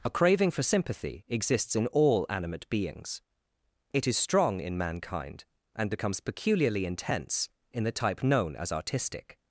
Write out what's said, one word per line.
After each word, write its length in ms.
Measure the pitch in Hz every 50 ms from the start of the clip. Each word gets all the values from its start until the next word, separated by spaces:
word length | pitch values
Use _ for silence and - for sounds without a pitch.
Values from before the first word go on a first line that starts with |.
| -
A 60 | -
craving 400 | - - 170 180 190 185 202 180
for 140 | - - 135
sympathy 600 | - - 196 170 - 107 - - 73 60 92 -
exists 480 | _ 120 113 - - 131 110 - - -
in 100 | 110 110
all 380 | - - 147 151 147 120 98 -
animate 400 | - 101 95 87 85 85 80 - _
beings. 520 | 117 107 95 78 - - - - - - _ _ _ _ _ _ _ _ _ _ _ _ _ _ -
It 140 | 139 -
is 100 | 131 113
strong 420 | - - - - 196 180 123 98 92
in 180 | 73 90 90
mankind 680 | 90 90 85 82 87 - - 92 82 69 71 - - - _ _ _ _ _ _
and 160 | - 110 101
becomes 280 | 107 - - 101 98 -
peculiarly 640 | _ - - - - 220 214 185 151 117 107 101 92
intense 640 | 87 90 - - - 147 90 69 - - - - - _ _ _ _
in 120 | - 123 107
the 80 | 113
type 320 | - - 120 104 90 - -
known 320 | 131 139 123 95 78 69
as 160 | - 85 87
artistic. 640 | 82 78 - - - 127 - - - - - - - _ _ _